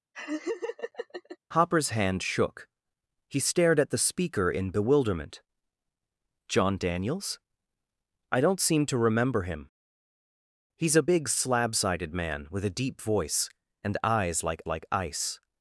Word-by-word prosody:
Hopper's 165 -3 +3
hand 95 -5 -1
shook; - - -2 0.6
he - - -4
stared 165 +4 +4
at 145 - +3
the 125 - -2
speaker 110 - +2
in 95 0 -3
bewilderment. 105 - +1 1.1
"John 95 +1 +2
Daniels? 95 - -3 0.9
I - - +3
don't 190 0 +3
seem 155 -3 +4
to 135 -1 -1
remember 115 0 +2
him." 80 -5 -9 1.1
"He's 165 -1 +3
a 160 - +6
big 170 -5 +2
slab 120 -1 +2
sided 90 -6 0
man 80 -5 -4
with 100 0 -5
a 125 +6 -3
deep - - -17
voice 110 -3 0 0.3
and 100 -1 -3
eyes 100 -8 +1
like 80 -1 -4
like - - -5
ice." - - -2
110 Hz, 125 wpm, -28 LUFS, 95-145 Hz, 1.1 s, a